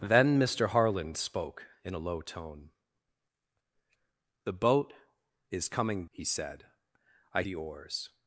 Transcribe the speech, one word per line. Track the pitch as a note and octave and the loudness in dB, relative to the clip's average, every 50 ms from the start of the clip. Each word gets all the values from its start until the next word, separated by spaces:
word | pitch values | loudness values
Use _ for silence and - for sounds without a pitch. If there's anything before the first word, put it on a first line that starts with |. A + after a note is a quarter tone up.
Then | G2+ G2+ A2+ A#2+ C3 D3 D3 C#3 | 4 6 6 8 8 8 6 4
Mister | C3 B2 - - A2+ | 4 2 2 0 0
Harland | F#2+ G#2+ A#2 A2+ A2+ G2+ F#2 D#2 D#2+ D#2+ | 2 4 4 4 4 2 0 -4 -6 -6
spoke | - - - - G2 E2 C#2+ - - - - _ _ _ | -8 -8 -4 -4 -4 -4 -4 -10 -14 -20 -20 _ _ _
in | F#2 F#2 | -8 -8
a | E2 | -6
low | D#2+ F2 F2 D#2+ | -4 -4 -6 -6
tone. | - - - F2 E2 D#2+ D2+ D2 D2+ D#2 _ _ _ _ _ _ _ _ _ _ _ _ _ _ _ _ _ _ _ _ _ _ _ _ _ _ _ _ _ _ _ _ _ _ _ | -8 -10 -12 -10 -10 -12 -12 -14 -18 -20 _ _ _ _ _ _ _ _ _ _ _ _ _ _ _ _ _ _ _ _ _ _ _ _ _ _ _ _ _ _ _ _ _ _ _
"The | G#2 F#2 | -8 -4
boat | F#2 A2+ A#2 C3 C#3+ C#3+ - - - _ _ _ _ _ _ _ _ _ _ | 2 4 4 4 4 0 -2 -14 -20 _ _ _ _ _ _ _ _ _ _
is | - F#2 - - | -6 -6 -6 -4
coming," | - B2 A2+ A2 G#2 F#2+ F2 E2 | -2 -2 -2 0 -2 -4 -8 -10
he | _ - D#2+ | _ -10 -8
said, | - - - D#2 C#2+ C#2+ C#2+ - _ _ _ _ _ _ _ _ _ _ _ _ _ | -6 -6 -6 -6 -8 -10 -14 -20 _ _ _ _ _ _ _ _ _ _ _ _ _
"I | - F2+ | -4 -4
the | F2+ F#2+ F2+ | -2 -2 -6
oars." | E2 D#2+ D#2 D2 D2 C#2+ - - - - - _ _ _ | -8 -8 -10 -12 -14 -12 -10 -10 -10 -10 -14 _ _ _